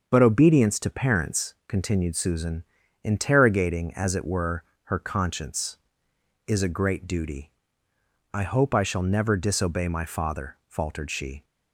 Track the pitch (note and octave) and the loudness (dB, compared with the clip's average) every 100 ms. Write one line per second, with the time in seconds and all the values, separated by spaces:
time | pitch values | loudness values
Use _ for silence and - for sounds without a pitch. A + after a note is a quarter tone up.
0 | _ B2 A#2+ G#2+ D#3+ D#3 G#2+ - - - | _ 6 6 8 6 8 4 0 -6 -2
1 | C3 G2+ C#2+ - - _ - G2 - G2 | 0 0 0 -6 -8 _ -4 -4 0 0
2 | F2 D#2+ F#2+ E2+ E2 E2 - _ _ _ | 0 -2 -2 -2 -4 -6 -10 _ _ _
3 | A2 G#2 - C#3+ B2 F#2+ F2+ E2+ E2+ - | -4 -2 4 6 6 4 0 -2 -6 -2
4 | F#2+ F#2 - F2+ E2+ E2+ _ _ - F#2 | -2 -2 -2 -2 -2 -4 _ _ -6 -6
5 | - G#2 F2+ - C#2+ - - - _ _ | -2 -2 -2 -4 -8 -8 -8 -12 _ _
6 | _ _ _ _ - G#2 F#2+ E2 G2 F#2+ | _ _ _ _ -4 -2 0 0 -2 -2
7 | F2+ F2+ D#2+ C#2 C#2+ _ _ _ _ _ | -4 -6 -4 -8 -14 _ _ _ _ _
8 | _ _ _ G2+ F#2 A#2 C#3 A2 G2 F#2+ | _ _ _ -6 -2 0 2 0 0 -2
9 | F#2 G#2 A2 G2+ G2+ - F2+ F2+ F2 E2 | 0 0 0 0 0 -2 -2 -2 -4 -4
10 | E2 - D#2+ D#2 C2+ - _ - D#2 - | -6 -4 -4 -6 -10 -16 _ -6 -6 -6
11 | D2 - C2+ C#2+ _ _ _ | -8 -8 -8 -12 _ _ _